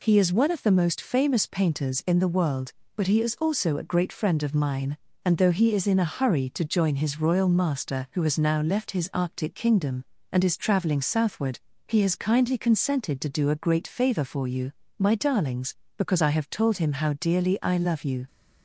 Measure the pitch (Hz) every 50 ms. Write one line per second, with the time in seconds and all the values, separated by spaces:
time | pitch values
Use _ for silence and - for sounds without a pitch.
0 | - 220 214 202 190 175 175 208 269 320 349 - - 214 190 185 175 175 - -
1 | - - - 254 285 294 269 214 - - - 185 196 170 151 - 143 131 131 -
2 | - - 175 175 185 180 170 185 175 151 135 131 131 - - - - - _ -
3 | 190 185 208 220 226 233 - - 320 320 302 - - 170 147 143 156 - - 175
4 | 180 185 - - - 190 165 147 151 143 147 147 151 143 139 135 135 139 147 _
5 | - - - _ _ 180 175 160 185 180 170 180 226 226 214 196 175 202 190 190
6 | 180 156 - - 269 247 175 139 131 127 _ - 165 151 - 180 165 156 143 135
7 | 156 147 139 151 156 160 175 190 190 185 175 180 180 160 143 - - - 139 131
8 | 131 _ _ 185 160 156 - 156 151 151 156 151 151 156 185 214 - - - 185
9 | 165 - - 180 180 170 _ - 156 - _ - - 233 226 190 147 135 127 127
10 | - - - - - _ - 185 180 185 - - - - 202 190 165 160 151 143
11 | 135 - - 226 226 214 - - 143 131 127 - _ - - - _ - - 214
12 | 196 196 - - - 214 226 254 254 233 262 226 - 233 226 - - - 285 269
13 | - - 139 135 - 147 - 156 143 143 151 151 - 170 165 165 - - - -
14 | 247 269 233 160 139 - - 139 131 127 127 127 127 135 - - - - _ _
15 | 190 202 226 208 - 294 269 220 160 135 123 123 131 - - - - - _ -
16 | 185 - 196 160 160 147 147 156 151 _ - - 220 226 214 - 165 151 139 135
17 | 156 151 147 147 - 170 170 180 180 185 185 - - 185 180 175 175 175 165 -
18 | - 139 131 123 127 - _ _ _ _ _ _